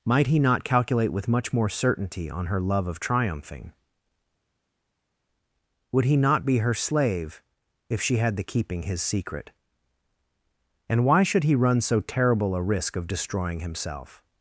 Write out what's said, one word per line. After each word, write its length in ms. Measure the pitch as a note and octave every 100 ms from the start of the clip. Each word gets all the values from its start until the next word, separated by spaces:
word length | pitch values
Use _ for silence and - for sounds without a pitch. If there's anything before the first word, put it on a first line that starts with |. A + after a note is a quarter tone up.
Might 240 | - B2+ C3+
he 120 | D#3
not 240 | C3+ B2
calculate 480 | - B2+ A#2 A#2+ A2
with 160 | F2 G#2+
much 260 | A#2+ -
more 160 | A#2+ G#2+
certainty 600 | - B2+ - F#2+ - D#2
on 180 | D2 F2
her 160 | G2
love 260 | F#2 G2 F2+
of 120 | E2
triumphing? 720 | - B2 A2+ D2+ - C#2 - _ _ _ _ _ _ _ _ _ _ _ _ _ _ _ _ _ _ _ _ _ _
Would 140 | B2+
he 120 | B2+ C#3+
not 280 | C#3 D3+
be 140 | B2+ B2+
her 160 | A#2
slave 680 | A2+ - D3+ C3 F2+ D#2 - _ _ _ _ _
if 140 | A2
she 160 | - A#2
had 180 | A#2 G2+
the 80 |
keeping 380 | - A#2+ G#2+ F2
his 200 | E2+ F2
secret? 500 | - G2+ - D2 - _ _ _ _ _ _ _ _ _ _ _ _ _ -
And 180 | A#2 B2
why 160 | E3
should 220 | G3 G3
he 120 | D3 C3+
run 240 | B2 B2
so 220 | - A2+
terrible 520 | - C3 B2+ A2+ G2+
a 80 | F#2
risk 340 | F2+ G2 - F#2
of 120 | E2
destroying 520 | F2 - G2 F2 E2+
himself? 600 | E2 D#2+ - C#2+ B1+ - _ _